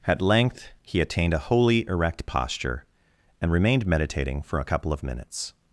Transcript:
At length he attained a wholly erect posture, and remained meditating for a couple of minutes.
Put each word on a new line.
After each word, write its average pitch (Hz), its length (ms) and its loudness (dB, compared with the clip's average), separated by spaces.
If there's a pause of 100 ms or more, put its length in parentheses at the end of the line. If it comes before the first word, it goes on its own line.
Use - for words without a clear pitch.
At 90 140 0
length 110 500 2 (120)
he - 180 -2
attained 85 320 0
a 80 60 0
wholly 117 480 2
erect 85 380 -2
posture, 62 600 -4 (560)
and 82 100 0
remained 104 360 2
meditating 73 560 0
for - 160 -4
a 69 60 -4
couple 78 280 -2
of 71 100 -4
minutes. - 500 -10 (200)